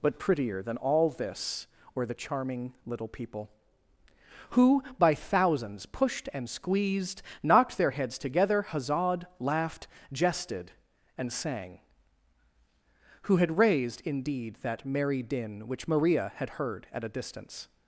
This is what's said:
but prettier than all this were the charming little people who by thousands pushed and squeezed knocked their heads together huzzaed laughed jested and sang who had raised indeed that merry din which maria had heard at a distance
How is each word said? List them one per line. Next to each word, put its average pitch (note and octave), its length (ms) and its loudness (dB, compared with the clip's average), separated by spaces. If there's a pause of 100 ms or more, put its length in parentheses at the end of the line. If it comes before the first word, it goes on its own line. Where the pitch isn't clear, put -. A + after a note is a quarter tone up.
but D3 180 0
prettier B2 440 0
than A#2 140 -6
all D#3 320 2
this - 580 -6 (260)
were B2+ 120 -2
the A#2 100 -6
charming B2+ 580 -6 (120)
little A2+ 240 -6
people G#2+ 400 -10 (1000)
who C4 320 6 (140)
by D#3+ 160 6
thousands C#3+ 720 0
pushed - 480 -2
and B2 160 -6
squeezed G3 720 -2 (220)
knocked F#3 340 6
their D#3 140 4
heads B2+ 260 -4
together G3 520 2
huzzaed E3+ 580 -2 (120)
laughed D#3 480 -2 (260)
jested B2 580 -2 (460)
and B2 160 -4
sang F#2+ 480 -6 (1400)
who G3 140 4
had E3 200 2
raised D#3+ 480 2
indeed C3 560 -4
that A#2 240 -4
merry C#3 360 0
din A2 460 -6
which B2+ 220 -6
maria D3+ 480 4
had C3 140 -6
heard A2 420 -6
at A#2 100 -6
a A2+ 60 -6
distance - 600 -12 (200)